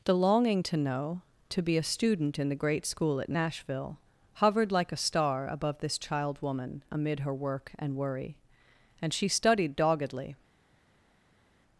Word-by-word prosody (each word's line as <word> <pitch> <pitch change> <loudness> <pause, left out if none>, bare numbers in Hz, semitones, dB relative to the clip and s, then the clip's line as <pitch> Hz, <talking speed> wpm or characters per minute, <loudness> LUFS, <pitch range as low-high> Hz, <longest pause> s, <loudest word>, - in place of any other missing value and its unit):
The 190 - +5
longing 200 +1 +5
to 170 -1 -1
know, 145 +5 -2 0.3
to 190 - 0
be 170 -2 +2
a 160 - +2
student 155 - +1
in 140 0 0
the 140 - -1
great 150 +1 0
school 150 -5 0
at - - -6
Nashville, 150 -3 -3 0.4
hovered 215 0 +4
like 180 -3 +2
a 160 - -5
star 135 -1 +1
above 150 -1 -3
this 155 -1 -2
child 145 -1 -3
woman 135 -1 -5
amid 150 -1 -2
her 140 0 -3
work 135 0 -5
and 145 -2 -4
worry, 140 +2 -5 0.6
and 160 -2 -2
she 200 - +1
studied 190 -6 +4
doggedly. 140 -4 0
150 Hz, 160 wpm, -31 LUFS, 140-170 Hz, 0.6 s, The